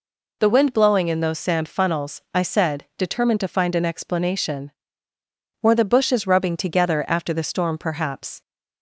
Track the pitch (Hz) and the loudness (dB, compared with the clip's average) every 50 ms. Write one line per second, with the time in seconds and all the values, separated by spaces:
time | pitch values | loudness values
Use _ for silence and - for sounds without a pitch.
0 | _ _ _ _ _ _ _ _ 214 208 202 262 294 277 - 220 214 208 208 196 | _ _ _ _ _ _ _ _ 2 4 4 4 2 2 4 4 4 4 4 2
1 | 175 170 165 160 165 160 160 - - 180 170 160 160 - - - 190 180 165 147 | 2 0 0 0 0 -2 -2 -2 -2 -2 -2 -2 -2 -4 -2 -2 0 0 0 -2
2 | 143 143 - - _ _ - 180 180 - - 220 185 156 147 143 - _ _ - | -4 -8 -12 -18 _ _ -2 -2 -2 0 0 0 0 0 -2 -6 -10 _ _ -6
3 | 185 - - - 240 240 226 156 - 175 - 196 180 180 175 170 170 170 165 - | -6 -4 -2 -2 0 0 0 0 -2 -2 -2 -2 -2 0 0 0 -2 -2 -4 -6
4 | - - 180 170 175 180 190 190 - - 147 139 139 147 _ _ _ _ _ _ | -6 -4 -2 -2 0 -2 -2 -4 -4 -6 -6 -6 -8 -12 _ _ _ _ _ _
5 | _ _ _ _ _ _ _ _ _ _ _ _ - 220 226 220 220 190 240 262 | _ _ _ _ _ _ _ _ _ _ _ _ 2 4 4 4 4 4 2 2
6 | 269 - 254 220 - 190 185 185 185 180 170 - - 180 - 185 180 175 165 151 | 2 2 -2 -2 2 2 2 2 2 0 -4 -4 -4 -2 0 2 2 2 0 -2
7 | - - 165 170 - - 156 160 160 - - 196 175 165 160 156 - 170 151 147 | 0 -2 -4 -4 -2 -4 -4 -4 -4 -4 -2 -2 -2 -2 -2 -2 -4 -6 -4 -2
8 | 165 143 135 - - - - - _ _ _ _ _ _ _ _ | -4 -4 -4 -8 -12 -16 -16 -16 _ _ _ _ _ _ _ _